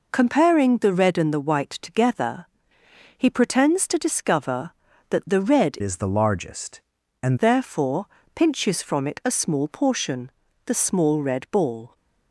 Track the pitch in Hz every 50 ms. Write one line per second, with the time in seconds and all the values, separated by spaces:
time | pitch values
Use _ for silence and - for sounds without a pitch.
0 | _ _ - - 247 240 - 269 320 349 339 311 269 254 247 220 - 202 185 180
1 | 185 185 175 180 160 156 147 151 135 151 151 143 139 _ - - - - _ 220
2 | 226 247 233 - 127 117 113 180 170 _ _ _ _ _ _ _ _ _ _ -
3 | - - _ _ - 247 - - 240 - - 247 269 294 339 381 - - - 311
4 | - 320 - - _ - 180 151 - - 127 123 147 175 _ _ _ _ _ _
5 | _ _ - - - - 196 190 190 208 285 285 208 147 - - 101 98 90 -
6 | 104 95 95 107 107 107 101 87 - - - - - - - - _ _ _ _
7 | _ _ _ _ - 131 131 120 - 220 247 262 - - - - 143 131 135 170
8 | 208 _ _ _ _ _ _ - 330 320 269 - - 214 170 - - - 160 143
9 | 135 147 - - _ 254 - - - - 156 139 143 147 - - 285 269 247 -
10 | - - 135 123 123 127 _ _ _ _ _ _ _ - 240 - - - - 185
11 | 160 151 151 151 143 139 127 131 - _ - 208 170 127 117 113 113 123 _ _
12 | _ _ _ _ _ _